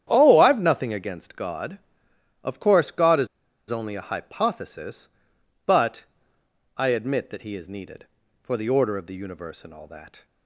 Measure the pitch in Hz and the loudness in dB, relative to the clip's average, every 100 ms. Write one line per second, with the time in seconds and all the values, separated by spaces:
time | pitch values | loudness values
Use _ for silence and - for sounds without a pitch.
0 | _ 247 302 165 214 254 175 135 123 104 | _ 6 8 8 8 6 0 0 -2 -6
1 | 98 87 - - 92 80 113 196 _ _ | -8 -10 -14 -10 -8 -8 -10 -12 _ _
2 | _ _ _ _ - - 208 190 147 - | _ _ _ _ -10 -2 4 4 2 0
3 | 165 160 123 _ _ _ - 117 110 98 | 2 2 0 _ _ _ -10 -8 -8 -10
4 | - 95 _ - 233 226 95 - 82 - | -8 -10 _ -4 -4 -2 -14 -12 -14 -14
5 | - _ _ _ _ _ - 180 117 - | -20 _ _ _ _ _ 0 2 2 -6
6 | _ _ _ _ _ _ _ - 131 117 | _ _ _ _ _ _ _ -4 -2 -2
7 | 117 139 - 104 110 101 82 101 92 - | -2 -6 -6 -14 -10 -12 -10 -14 -14 -18
8 | - _ _ _ - 120 110 135 113 101 | -20 _ _ _ -8 -6 0 0 0 -4
9 | 87 95 98 82 85 - 82 78 78 78 | -10 -14 -12 -12 -14 -16 -20 -20 -20 -20
10 | 78 - _ _ | -20 -20 _ _